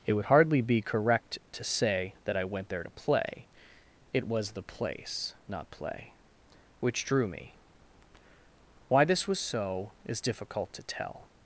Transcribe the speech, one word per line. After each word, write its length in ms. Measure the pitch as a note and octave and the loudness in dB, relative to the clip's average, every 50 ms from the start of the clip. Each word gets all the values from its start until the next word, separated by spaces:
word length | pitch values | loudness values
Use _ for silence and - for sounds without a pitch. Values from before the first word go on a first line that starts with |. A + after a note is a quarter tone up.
| - | 2
It 60 | - G#2+ | 2 2
would 120 | G#2 G2+ | 2 4
hardly 360 | - C3+ D3 E3 D#3 D#3 C3+ | 6 8 8 8 8 4 2
be 200 | A#2 A#2 A#2+ A2+ | 4 4 2 2
correct 560 | G2+ - - A2 G#2 A#2 A#2 A2+ - - - - _ _ - | 2 0 -2 0 4 4 4 2 2 -6 -14 -14 _ _ -14
to 100 | - - | -10 -6
say 500 | - - - - G#2+ G2 F#2 F#2 F#2+ - - _ | -4 0 2 2 2 2 2 -2 -4 -8 -6 _
that 100 | - G2+ | -2 0
I 80 | F#2+ F#2 | 0 -2
went 260 | F#2+ G2+ G2 F#2+ - | -2 -2 -6 -4 -4
there 140 | G2 F2 E2 | -6 -6 -6
to 60 | - | -8
play 540 | - - - - C#3+ A#2+ - - - - - - - - - - - - - - - - - - - | -12 -6 0 2 2 2 2 -2 -6 -12 -16 -20 -20 -20 -20 -20 -20 -20 -20 -20 -20 -20 -14 -2 -2
it 140 | B2+ - | -2 0
was 240 | G#2 A2+ A2 G#2 G2+ | 0 -2 -2 -2 -4
the 100 | - G2 | -8 -10
place 720 | - - - - A2 F2+ - - - - - - - - - - - | -12 -12 -8 -6 -4 -4 -4 -8 -10 -10 -10 -8 -8 -10 -12 -14 -12
not 240 | - G2+ E2+ - - | -8 -8 -8 -8 -12
play, 400 | - - D2+ D2+ - - - - - - - _ _ _ _ _ - - - _ - _ | -12 -8 -8 -8 -8 -8 -12 -18 -20 -20 -20 _ _ _ _ _ -20 -20 -20 _ -10 _
which 260 | - B2 A#2+ - - | -2 -2 -2 -2 -2
drew 220 | - C3+ C3+ A#2+ | 0 0 2 2
me. 260 | G2 D#2+ - - - - - - - - - - - - - - - - - - - - - - - - - - - - - - - | 0 -4 -8 -12 -16 -20 -20 -20 -20 -20 -20 -20 -20 -20 -20 -20 -20 -20 -20 -20 -20 -20 -20 -20 -20 -20 -20 -20 -20 -20 -20 0 4
Why 160 | B2+ C3+ D3+ | 6 6 6
this 220 | D#3+ F#3 F3+ - | 6 4 0 0
was 120 | - G3 F#3 | -2 -4 -4
so, 520 | - - - A2+ G2+ F#2+ F#2+ F#2 G2 G#2+ - - - | -4 -4 -4 -2 -2 -2 -2 -4 -6 -8 -12 -14 -8
is 140 | - A#2 - | -6 -6 -2
difficult 540 | - - - - G#2 - - G#2+ F#2+ - - | -2 -4 -4 -4 -10 -6 -4 -6 -6 -6 -10
to 80 | - | -16
tell. 460 | - - - - - G1+ - - - - _ - - | -12 -10 -8 -8 -8 -8 -8 -14 -20 -20 _ -20 -20